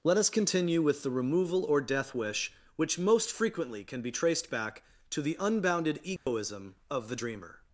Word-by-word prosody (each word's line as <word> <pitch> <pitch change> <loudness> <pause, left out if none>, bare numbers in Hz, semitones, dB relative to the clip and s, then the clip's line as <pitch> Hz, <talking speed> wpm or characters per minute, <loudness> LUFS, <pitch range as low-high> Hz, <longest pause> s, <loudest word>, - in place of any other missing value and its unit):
Let 175 +5 +5
us 210 -1 +6
continue 180 -5 +3
with 145 -2 +2
the 135 - -1
removal 170 +9 +1
or 145 -1 +4
death 135 -1 -2
wish 105 -4 -1 0.2
which 160 +1 +1
most 220 +5 +4
frequently 165 - -2
can 125 +6 -8
be 120 +1 -5
traced 165 +5 +1
back 110 -1 -4 0.3
to 155 - -1
the 155 +3 -2
unbounded 180 -7 +1
egoism 110 - -5 0.2
of 115 - -3
the 125 - -5
dreamer. 115 -4 -8
150 Hz, 180 wpm, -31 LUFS, 120-180 Hz, 0.3 s, us